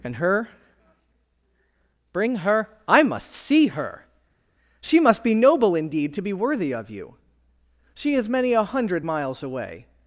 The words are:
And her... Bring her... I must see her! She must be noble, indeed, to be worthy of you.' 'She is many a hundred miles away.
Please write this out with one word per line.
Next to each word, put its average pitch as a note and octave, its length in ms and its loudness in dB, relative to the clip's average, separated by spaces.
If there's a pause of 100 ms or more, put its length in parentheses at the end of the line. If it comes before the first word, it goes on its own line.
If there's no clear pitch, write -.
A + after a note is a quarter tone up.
And A#2+ 140 -10
her... G3 320 0 (1600)
Bring A3+ 240 -2
her... G3+ 320 0 (180)
I B3+ 160 6
must D3 280 -4
see D4 360 2
her! C3 380 -8 (760)
She - 180 2
must C4+ 240 4
be A3+ 120 2
noble, A#3 420 4
indeed, D3+ 380 -2
to G3+ 80 -6
be G3+ 100 -4
worthy G3 400 -4
of A2+ 180 -8
you.' F#2+ 260 -14 (800)
'She D4 200 -4
is A3+ 160 0
many B3+ 240 0
a A3 100 2
hundred F3+ 400 -2
miles D3+ 400 -4
away. A#2+ 440 -10 (200)